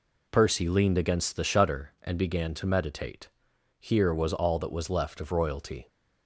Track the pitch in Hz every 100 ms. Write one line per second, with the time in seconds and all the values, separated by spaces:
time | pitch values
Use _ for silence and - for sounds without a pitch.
0 | _ _ _ 120 98 - 85 95 98 90
1 | 87 87 - - 82 101 95 69 71 _
2 | - 87 92 87 80 82 95 95 78 -
3 | 73 - - _ _ _ _ _ - 110
4 | 92 80 80 - 87 82 82 85 80 87
5 | 73 - 76 85 80 71 - 65 - _
6 | _ _